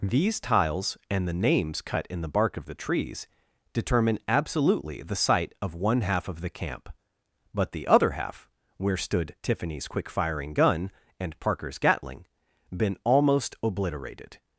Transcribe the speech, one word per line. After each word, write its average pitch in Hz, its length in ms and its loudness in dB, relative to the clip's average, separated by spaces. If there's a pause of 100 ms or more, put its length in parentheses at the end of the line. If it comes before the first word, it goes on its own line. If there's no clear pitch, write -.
These 143 360 2
tiles 92 580 2 (120)
and 95 180 0
the 87 60 0
names 92 480 2
cut - 260 -4
in 90 140 -4
the 80 80 -4
bark 107 260 2
of 76 120 -8
the 78 80 -8
trees 107 520 -4 (460)
determine 113 440 2 (120)
absolutely 143 760 0
the 90 120 -4
site 90 460 0
of 87 140 -4
one 107 260 2
half 92 280 0
of 80 100 -8
the 87 100 -4
camp, - 380 -8 (680)
but 98 200 0
the 78 120 -6
other 185 260 6
half, 73 360 -8 (300)
where 95 180 0
stood 85 460 -2
Tiffany's 82 480 -4
quick - 240 -6
firing 76 420 -2
gun 95 400 2 (260)
and 87 220 -6
Parker's 85 400 -4
Gatling, 76 480 -2 (480)
been 98 300 0
almost 139 580 4
obliterated. 76 760 -4 (200)